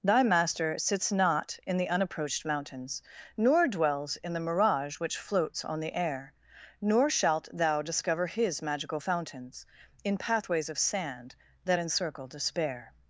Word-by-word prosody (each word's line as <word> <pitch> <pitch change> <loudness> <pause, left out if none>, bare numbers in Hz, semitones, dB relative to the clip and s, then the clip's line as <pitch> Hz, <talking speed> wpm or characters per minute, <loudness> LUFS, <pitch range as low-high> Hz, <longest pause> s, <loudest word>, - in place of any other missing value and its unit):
Thy 205 +7 +6
Master 170 -6 +2
sits 200 +3 +1
not 185 -6 +2
in 185 - -1
the 180 - 0
unapproached 175 -6 -1
mountains, 135 -4 -5 0.3
Nor 285 +10 +6
dwells 145 - 0
in 175 0 -5
the 170 - -2
mirage 165 -4 +1
which 165 -1 -3
floats 185 -6 -1
on 155 - -5
the 160 0 -5
air, 135 -6 -3 0.5
Nor 230 +8 +4
shalt 160 - +2
thou 155 -3 +1
discover 165 +2 0
His 190 -4 -1
magical 150 0 -3
fountains 145 -7 -5 0.4
In 200 -1 -1
pathways 180 -10 0
of 155 - -8
sand 135 -11 -1 0.3
that 180 -1 +3
encircle 165 -5 -2
despair. 145 -2 -3
165 Hz, 145 wpm, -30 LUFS, 150-185 Hz, 0.5 s, Thy